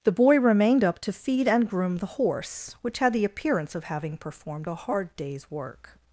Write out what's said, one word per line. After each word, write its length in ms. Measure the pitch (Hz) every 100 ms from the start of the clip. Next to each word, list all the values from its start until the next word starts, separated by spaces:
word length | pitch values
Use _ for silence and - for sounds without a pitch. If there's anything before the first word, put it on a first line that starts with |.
The 80 | -
boy 280 | 180 254 294
remained 440 | 247 208 214 262
up 140 | 190 -
to 140 | -
feed 340 | - - 262 254
and 220 | 233 226
groom 280 | 185 185 175
the 200 | 190 -
horse, 580 | 220 127 - - - -
which 200 | 240 -
had 120 | 254
the 140 | 226 202
appearance 480 | - 311 208 151
of 100 | 170
having 320 | - 151 156 156
performed 540 | 156 - - 151 165
a 80 | 165
hard 380 | - 202 180 -
day's 340 | 143 139 -
work. 480 | 147 131 - - _ _